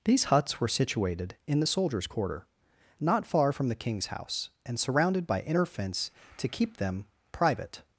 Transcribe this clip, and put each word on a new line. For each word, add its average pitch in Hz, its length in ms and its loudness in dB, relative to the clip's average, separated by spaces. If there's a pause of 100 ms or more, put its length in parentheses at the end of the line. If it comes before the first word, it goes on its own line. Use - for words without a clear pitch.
These 254 200 4
huts - 340 4
were 120 80 2
situated 92 680 0 (100)
in 147 140 2
the 151 80 2
Soldiers' 151 420 0
Quarter, 87 400 -4 (560)
not 185 240 2
far 143 260 4
from 139 200 0
the 113 80 0
king's 107 300 -4
house - 420 -8 (160)
and 120 120 -6
surrounded 170 480 0
by - 160 0
inner 175 240 0
fence - 460 -6 (260)
to - 120 -4
keep - 280 -2
them 95 280 -2 (260)
private. 123 520 0 (160)